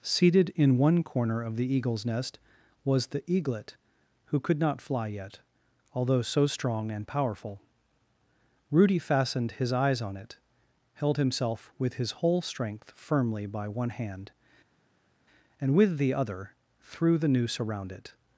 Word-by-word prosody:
Seated 180 0 +5
in 135 -6 +5
one 165 +5 +5
corner 115 -5 -2
of 115 -1 -6
the 125 +2 0
eagle's 120 -4 -1
nest 120 +2 -4 0.4
was 135 -2 +2
the 145 - -6
eaglet, 140 - -2 0.5
who 145 - 0
could 155 +3 0
not 155 -3 0
fly 130 -7 -3
yet, 105 0 -11 0.5
although 125 0 +2
so 145 +5 +2
strong 115 -6 -3
and 105 -1 -7
powerful. 110 -7 -4 1.1
Rudy 185 +3 +6
fastened 130 -6 0
his 130 -1 -2
eyes 130 -1 +2
on 100 -4 -6
it, 95 - -15 0.6
held 150 0 0
himself 125 -5 -1
with 130 -1 -2
his 120 -4 -2
whole 170 +7 +1
strength 115 -9 -7
firmly 115 -9 -1
by 105 +1 -7
one 120 +4 -3
hand, 100 -6 -9 1.3
and 135 0 +1
with 195 -4 +6
the 135 -2 +2
other 100 -7 -4 0.3
threw 165 0 +2
the 160 0 0
noose 125 -4 +1
around 105 -5 -5
it. 95 - -15
125 Hz, 150 wpm, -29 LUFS, 110-145 Hz, 1.3 s, Rudy